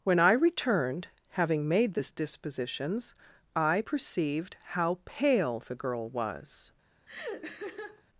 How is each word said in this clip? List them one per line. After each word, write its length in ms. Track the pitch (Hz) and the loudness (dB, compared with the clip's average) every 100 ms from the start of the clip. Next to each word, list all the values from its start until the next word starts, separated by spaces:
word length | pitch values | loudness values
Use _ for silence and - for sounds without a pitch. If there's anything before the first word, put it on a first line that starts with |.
When 140 | - 175 | 4 6
I 140 | 170 | 6
returned, 760 | 240 330 - 254 190 127 151 - _ _ | 6 4 2 2 2 2 -2 -8 _ _
having 380 | - 165 156 147 | 0 2 2 2
made 260 | 180 240 | 2 2
this 160 | 156 131 | 0 -6
dispositions, 1040 | - 151 - 151 135 123 - 143 220 - - - _ _ | -6 -6 -6 -8 -6 -6 -4 -4 -4 -6 -14 -20 _ _
I 280 | 160 156 180 | 0 2 2
perceived 760 | 220 285 - - 147 147 185 - - | 0 -4 -2 -2 0 -2 -6 -14 -8
how 320 | 180 170 180 | -2 0 -2
pale 560 | - - 285 240 143 117 | -8 0 2 4 2 -2
the 160 | - 120 | -6 -6
girl 320 | 131 120 113 | -2 -4 -4
was. 640 | 127 110 76 - - - _ _ _ _ - 622 359 311 - 403 - 415 - _ | -2 -4 -4 -12 -14 -14 _ _ _ _ -10 -10 -8 -12 -12 -12 -10 -14 -16 _